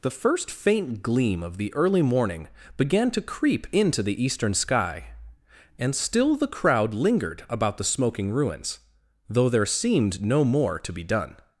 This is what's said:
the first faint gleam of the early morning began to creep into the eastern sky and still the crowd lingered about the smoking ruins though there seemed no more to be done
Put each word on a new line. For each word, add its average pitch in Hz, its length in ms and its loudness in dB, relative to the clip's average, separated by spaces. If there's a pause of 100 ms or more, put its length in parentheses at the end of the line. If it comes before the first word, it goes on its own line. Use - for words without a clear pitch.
the - 100 -2
first - 380 -2
faint 165 540 -2
gleam 113 400 2
of 87 140 -8
the 104 180 -4
early 185 260 2
morning 117 460 0 (280)
began 196 360 2
to 208 100 -2
creep - 500 -2
into 190 300 2
the 104 220 -2
eastern 113 320 -2
sky 90 580 -2 (640)
and 131 180 -2
still 269 400 2
the 285 120 -2
crowd 113 480 2
lingered 139 520 0
about 107 300 -2
the - 60 -6
smoking 110 480 -2
ruins 110 480 -4 (500)
though 123 200 4
there 113 160 4
seemed 123 560 2
no 127 220 2
more 120 360 2
to - 140 -10
be 85 100 -10
done 87 320 -2 (240)